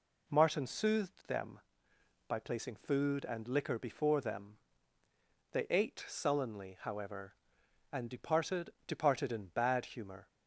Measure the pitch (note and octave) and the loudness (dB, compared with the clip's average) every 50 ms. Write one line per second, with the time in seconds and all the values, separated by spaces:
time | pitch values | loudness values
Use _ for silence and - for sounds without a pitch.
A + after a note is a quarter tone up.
0 | _ _ _ _ _ _ D3 D3 D#3+ D#3+ - D#3 C3+ A#2+ - - - G#3+ A3 A3 | _ _ _ _ _ _ 6 6 6 6 6 -2 -4 -4 -2 2 2 4 4 4
1 | G3 F3+ _ - - - B2+ A2+ G#2+ G#2+ - A2+ _ _ _ _ _ _ _ _ | 0 -2 _ -20 -6 -2 -2 -2 -2 -4 -12 -18 _ _ _ _ _ _ _ _
2 | _ _ _ _ _ _ A#2 A2 - - A#2+ A#2 - A#2+ A2 - - - C#3+ C#3 | _ _ _ _ _ _ -4 -4 -2 -4 -4 -4 -4 -6 -10 -10 -2 2 2 2
3 | C#3+ C#3+ C#3+ C#3+ - - A#2 A2+ A2 A#2+ B2+ C#3+ - - C3 A2 - A2 - - | 4 2 0 -2 -2 -4 -6 -6 -4 0 0 0 0 0 -4 -2 -4 -6 -4 0
4 | D3+ D3+ D3+ C#3+ A2 A2+ G#2 G2+ G2+ G2+ G#2+ _ _ _ _ _ _ _ _ _ | 2 2 2 2 0 -2 -4 -4 -8 -14 -20 _ _ _ _ _ _ _ _ _
5 | _ _ _ _ _ _ _ _ _ _ - C3 A#2+ - E3+ F#3 G#3+ - _ - | _ _ _ _ _ _ _ _ _ _ -2 -2 0 2 2 2 2 0 _ -12
6 | - - - - - D3 C#3+ D3 C3+ A#2 G#2+ G2+ F#2+ F#2+ F#2+ - - A#2 G#2 G#2 | -12 -10 -10 -2 0 2 2 2 0 -2 -6 -8 -10 -10 -12 -8 -6 -6 -4 -4
7 | G2+ G2 G#2 G2 G2 F#2+ _ _ _ _ _ _ _ _ _ _ _ _ - C3+ | -6 -6 -6 -8 -8 -10 _ _ _ _ _ _ _ _ _ _ _ _ -4 -4
8 | A#2+ A2+ B2+ B2 - - D#3+ D#3+ D#3 - F#3+ F3+ E3+ - - _ _ - E3+ - | -4 -4 -8 -10 -2 2 2 2 2 2 -4 -4 -4 -8 -14 _ _ -8 -4 4
9 | - D3 C3 - D3 B2 A#2+ A2 G2+ F2+ _ B2 A#2+ B2+ B2+ B2+ A#2 - - B2 | 4 4 4 4 0 -2 -2 -4 -6 -4 _ 2 2 4 2 2 -2 -4 -10 -10
10 | G#2 G2 F#2+ G2 - _ _ _ _ | -10 -8 -10 -14 -16 _ _ _ _